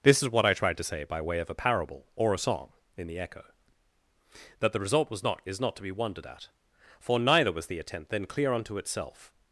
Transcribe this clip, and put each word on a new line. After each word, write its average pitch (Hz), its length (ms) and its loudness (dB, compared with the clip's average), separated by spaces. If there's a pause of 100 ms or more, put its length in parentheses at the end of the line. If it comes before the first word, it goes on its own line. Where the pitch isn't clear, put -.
This 139 200 8
is 135 60 -2
what 110 160 4
I 98 100 6
tried 87 220 0
to 85 60 -6
say 78 200 -6
by 80 180 -4
way 85 180 -2
of 82 100 -4
a 85 60 -8
parable 90 600 -2
or 110 180 4
a 92 60 0
song 73 320 -2 (260)
in 90 80 -8
The 82 140 -8
Echo. 85 240 -10 (1160)
That 110 140 2
the 107 60 -2
result 127 320 0
was 104 100 -8
not 107 240 -4
is 98 140 -8
not 120 180 -2
to - 40 -16
be 98 100 -8
wondered 98 360 -6
at, - 220 -16 (500)
for 120 200 0
neither 131 320 6
was 82 140 -6
the 87 140 -8
attempt 78 320 -10
then 101 140 -2
clear 139 280 -2
unto 110 240 -4
itself. - 560 -10 (180)